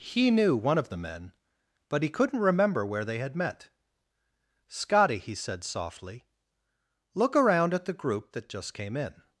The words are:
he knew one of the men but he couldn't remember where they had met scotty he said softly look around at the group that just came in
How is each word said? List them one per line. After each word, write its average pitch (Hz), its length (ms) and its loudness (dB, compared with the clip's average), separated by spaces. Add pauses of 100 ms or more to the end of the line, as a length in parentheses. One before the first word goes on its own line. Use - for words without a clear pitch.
he 247 280 2
knew 208 260 4
one 139 220 2
of 127 100 -4
the 95 80 -8
men 85 380 -10 (520)
but 147 140 -2
he 151 80 -2
couldn't 269 300 0
remember 190 440 2
where 104 220 -4
they 113 140 -4
had 131 160 -8
met 170 340 -6 (960)
scotty 202 520 2
he 107 160 -8
said 92 280 -8
softly 92 640 -10 (880)
look 254 220 0
around 180 360 4
at 180 140 -2
the 190 80 -4
group 110 380 -4
that - 180 -12
just - 240 -10
came 107 240 -8
in 139 240 -8 (180)